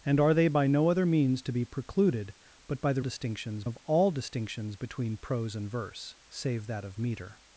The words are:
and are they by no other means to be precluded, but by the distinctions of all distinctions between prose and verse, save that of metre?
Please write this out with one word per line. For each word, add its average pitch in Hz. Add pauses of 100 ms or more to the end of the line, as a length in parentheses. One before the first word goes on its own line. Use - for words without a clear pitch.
and 143
are 151
they 165
by 147
no 147
other 180
means 143
to -
be 120
precluded, 127 (340)
but 143
by 143
the 131
distinctions 110
of 117
all 175
distinctions 113
between 117
prose 113
and 104
verse, 104 (160)
save 117
that 107
of 98
metre? 110 (200)